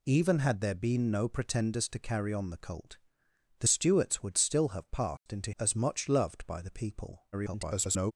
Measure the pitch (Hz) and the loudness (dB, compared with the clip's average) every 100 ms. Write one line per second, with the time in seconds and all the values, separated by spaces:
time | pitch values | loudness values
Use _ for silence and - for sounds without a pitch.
0 | - 143 175 165 139 101 101 92 117 120 | 4 4 4 4 4 2 0 0 0 2
1 | 120 104 117 - 123 123 113 113 - 113 | 2 2 0 -2 -2 0 0 0 -4 -6
2 | - 113 104 104 95 85 - 82 - - | -4 -2 0 -2 -4 -6 -8 -10 -10 -20
3 | _ _ _ _ _ _ 120 - 170 190 | _ _ _ _ _ _ 2 4 4 4
4 | - - 101 - - 147 151 92 - - | 2 -2 -2 0 2 2 2 -2 -6 -2
5 | 107 73 - 101 107 101 107 110 127 - | -2 -4 -8 -8 -6 -2 0 2 0 -2
6 | - 139 92 - - 85 92 - 110 - | 2 2 2 -4 -10 -8 -8 -6 -6 -6
7 | 92 90 _ 101 104 107 78 95 - 95 | -12 -12 _ -6 -4 -4 -2 -2 0 0
8 | 98 | 0